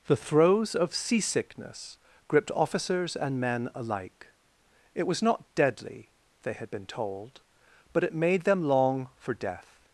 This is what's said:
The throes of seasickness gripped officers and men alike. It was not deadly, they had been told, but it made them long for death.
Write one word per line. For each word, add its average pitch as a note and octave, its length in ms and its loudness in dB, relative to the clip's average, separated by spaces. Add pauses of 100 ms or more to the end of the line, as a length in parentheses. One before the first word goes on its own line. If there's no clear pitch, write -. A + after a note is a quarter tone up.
The D3+ 80 4
throes F3+ 600 4
of E3+ 180 0
seasickness - 1040 -4 (300)
gripped D3 240 2
officers F3+ 640 0
and C#3 240 -2
men A#2+ 360 -2
alike. G#2+ 520 -8 (680)
It E3+ 120 -2
was F3 160 -2
not - 220 2 (120)
deadly, A#2 540 0 (340)
they A2 80 -4
had G#2+ 180 -10
been G2+ 160 -8
told, G#2 540 -10 (520)
but E3+ 120 2
it E3+ 100 -4
made E3+ 300 2
them F#3+ 200 2
long C3 440 2 (100)
for - 160 -6
death. - 460 -8 (140)